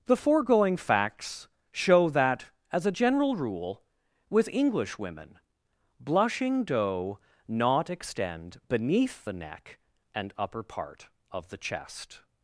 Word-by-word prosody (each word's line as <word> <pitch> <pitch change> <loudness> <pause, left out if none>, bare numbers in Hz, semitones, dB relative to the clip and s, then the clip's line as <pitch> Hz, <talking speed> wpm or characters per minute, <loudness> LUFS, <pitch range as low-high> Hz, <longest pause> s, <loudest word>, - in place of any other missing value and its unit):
The 250 0 +5
foregoing 235 -11 +4
facts 105 -8 -1 0.2
show 175 -2 +6
that, 130 -4 +2 0.2
as 175 +3 -1
a - - +4
general 260 +7 +3
rule, 95 - -6 0.5
with 220 +1 +4
English 275 +4 0
women, 85 -6 -12 0.6
blushing 240 - +1
doe 100 - -2 0.3
not 125 +8 +2
extend 90 - -7
beneath 160 - +1
the 105 - -7
neck 80 -5 -14 0.3
and 100 -2 -6
upper 110 +2 -5
part - - -11 0.2
of - - -9
the - - -12
chest. - - -9
145 Hz, 120 wpm, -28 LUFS, -, 0.6 s, show